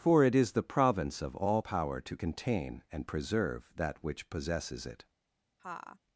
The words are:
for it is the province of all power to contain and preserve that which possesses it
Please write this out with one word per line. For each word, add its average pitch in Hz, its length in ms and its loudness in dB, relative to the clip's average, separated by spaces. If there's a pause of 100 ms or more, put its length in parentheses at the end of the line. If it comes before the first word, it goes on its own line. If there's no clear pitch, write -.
for 165 220 8
it 123 100 6
is 127 200 4
the 117 100 2
province 95 580 2
of 69 140 -6
all 107 260 0
power 78 440 -2
to - 160 -12
contain 78 760 -4
and 71 160 -8
preserve 73 720 -4
that 78 260 -6
which - 260 -8
possesses 76 560 -6
it 57 200 -14 (1120)